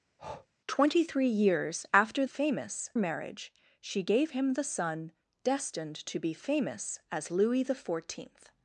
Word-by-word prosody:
Twenty 300 +4 +4
three 270 -5 +1
years 195 -8 +2
after 220 +7 +6
famous 280 +3 -2
marriage, - - -3 0.3
she 200 - -4
gave 245 - +3
him 265 0 0
the 295 - -1
son 165 - -3 0.3
destined 170 - -2
to 175 - -4
be 165 -1 -2
famous 275 - -3
as 155 -1 -5
Louis 225 +8 +3
the 270 +1 -1
Fourteenth. 165 -9 -8
225 Hz, 130 wpm, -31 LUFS, 170-275 Hz, 0.3 s, after